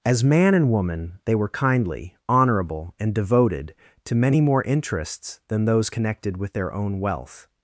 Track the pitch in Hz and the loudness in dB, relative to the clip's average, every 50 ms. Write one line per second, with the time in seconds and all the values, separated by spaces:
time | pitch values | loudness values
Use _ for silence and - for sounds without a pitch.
0 | _ 165 127 117 120 139 147 165 185 196 196 180 151 123 110 104 92 87 85 82 | _ 0 0 2 4 4 4 4 4 4 4 4 4 2 2 2 0 -2 -4 -6
1 | 82 85 87 - _ 113 113 107 104 101 - - 139 131 127 127 113 87 76 58 | -8 -10 -12 -8 _ -2 0 0 0 -2 -4 -2 0 2 2 2 0 -2 -4 -6
2 | 76 90 _ _ _ - 120 127 131 127 113 98 87 78 80 78 80 85 _ _ | -10 -14 _ _ _ 0 2 4 4 4 2 0 -2 -4 -6 -8 -10 -12 _ _
3 | 104 110 101 110 101 92 120 123 123 110 87 69 73 76 - _ _ _ _ _ | -4 -2 -2 -2 0 2 4 4 4 2 0 -4 -8 -12 -16 _ _ _ _ _
4 | _ - 113 117 123 135 135 156 151 143 139 131 101 110 135 151 147 - 107 85 | _ -2 0 0 2 2 2 2 2 2 2 0 0 0 -2 -2 -2 -4 -6 -6
5 | 76 - - - - - - _ _ _ 110 107 110 110 113 113 110 - - 117 | -6 -8 -12 -14 -14 -18 -18 _ _ _ -2 0 2 2 2 2 0 0 -4 -4
6 | 110 110 107 _ - 104 92 92 98 98 - 107 92 85 - 101 104 101 98 95 | -4 -4 -4 _ -6 -6 -4 -4 -8 -6 -4 -6 -6 -4 -4 -4 -4 -4 -4 -2
7 | 95 101 90 65 62 - - - - _ _ _ | -2 -4 -4 -4 -8 -14 -18 -20 -20 _ _ _